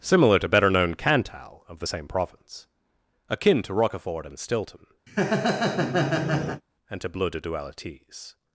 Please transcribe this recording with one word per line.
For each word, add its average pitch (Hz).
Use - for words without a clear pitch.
Similar 123
to 87
better 98
known 90
Cantal -
of 87
the 82
same 80
province. -
Akin 135
to 95
Roquefort 92
and 71
Stilton, -
and 92
to 92
Bleu 90
de 80
Dualities. 76